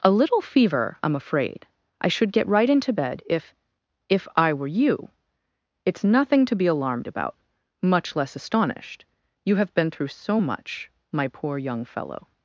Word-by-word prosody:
"A 190 - +8
little 280 - +4
fever, 255 - +2
I'm 155 -1 +1
afraid! 140 - -3 0.3
I - - +1
should 200 +4 +2
get 220 +1 +1
right 210 +5 +4
into 275 -3 +3
bed, 140 - -3
if 165 -2 -3 0.5
if 195 -1 +1
I 160 -1 +5
were 140 -1 -5
you. 245 - +1 0.8
It's - - -2
nothing 270 +5 +5
to 240 -2 -1
be 185 -3 +2
alarmed 135 -7 -1
about, - - -5 0.5
much 180 -3 +2
less 140 -2 -2
astonished; 220 +11 -3 0.4
you 205 +1 +3
have 205 -2 0
been 160 -1 +2
through 145 -3 -6
so 210 +2 -1
much, 220 - -4 0.2
my 140 -3 0
poor 145 +2 -6
young 125 -3 -5
fellow." - - -10
185 Hz, 170 wpm, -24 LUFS, 145-225 Hz, 0.8 s, A